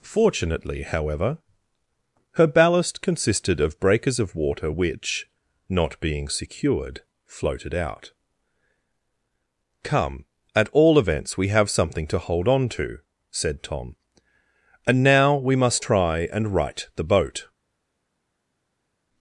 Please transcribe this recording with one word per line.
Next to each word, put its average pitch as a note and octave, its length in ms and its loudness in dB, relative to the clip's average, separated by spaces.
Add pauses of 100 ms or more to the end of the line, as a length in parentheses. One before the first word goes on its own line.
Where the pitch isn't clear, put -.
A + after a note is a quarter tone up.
Fortunately, D#2+ 800 -2
however, D#2 560 -2 (960)
her E3 140 4
ballast E3+ 540 2
consisted G2+ 600 -2
of D#2 180 -2
breakers B2 400 0
of G2+ 160 -4
water D2+ 360 -4
which, - 580 -4 (400)
not F2 320 -2
being D2 300 -4
secured, D#2 720 -4 (240)
floated D2 480 -6
out. D#2+ 380 -6 (1700)
"Come, C#2+ 420 -2 (300)
at G#2+ 140 2
all D#3 280 6
events F2 400 0
we F#2+ 120 0
have G#2 200 2
something E2 380 -2
to F#2+ 100 -2
hold F2 300 -2
on C3 220 2
to," A#1+ 300 -6 (300)
said D2 320 -6
Tom, B1+ 340 -10 (920)
"and B2+ 160 2
now C#3 320 6
we C3 200 0
must B2 280 0
try E2+ 500 2
and G#2+ 240 -2
right D2 320 -2 (100)
the D#2+ 80 -6
boat." D#2+ 420 0 (1700)